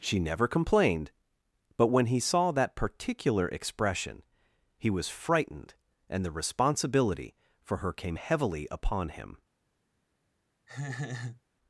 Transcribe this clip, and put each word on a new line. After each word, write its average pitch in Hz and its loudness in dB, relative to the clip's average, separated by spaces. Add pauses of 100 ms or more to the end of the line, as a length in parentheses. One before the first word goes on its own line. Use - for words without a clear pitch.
She 101 0
never 82 0
complained, 151 2 (640)
but 117 6
when 123 4
he 123 2
saw 175 2
that 135 0
particular 110 0
expression - -4 (560)
he 117 0
was 92 0
frightened - -2 (340)
and 95 -2
the 85 -4
responsibility 120 0 (260)
for - -4
her 87 -2
came 87 -6
heavily 90 -2
upon 90 0
him. 50 -16 (2250)